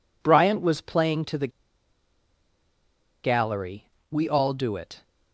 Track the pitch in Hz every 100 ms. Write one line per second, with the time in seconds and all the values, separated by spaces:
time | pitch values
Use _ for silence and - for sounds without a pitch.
0 | _ _ 156 151 185 202 170 156 - 170
1 | 160 156 156 147 135 _ _ _ _ _
2 | _ _ _ _ _ _ _ _ _ _
3 | _ _ 135 120 110 104 90 101 _ _
4 | _ 151 160 147 135 135 123 95 - -
5 | _ _ _